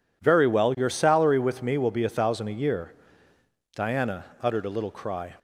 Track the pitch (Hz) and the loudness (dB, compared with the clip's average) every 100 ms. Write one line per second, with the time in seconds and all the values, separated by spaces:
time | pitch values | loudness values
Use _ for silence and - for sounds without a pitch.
0 | _ _ 143 170 135 110 113 127 123 - | _ _ 2 4 4 4 2 0 -4 2
1 | 156 160 156 139 127 123 127 143 123 117 | 4 4 4 2 0 -2 -4 0 0 0
2 | 110 - 113 113 107 104 143 98 82 - | -2 0 -2 -2 -6 -4 -2 -4 -6 -18
3 | _ _ _ _ _ _ _ - 107 131 | _ _ _ _ _ _ _ -6 -4 -2
4 | 123 92 - - 120 113 98 104 104 - | -2 -6 -12 -4 -2 -2 -4 -6 -6 -8
5 | 110 90 87 - | -8 -6 -8 -14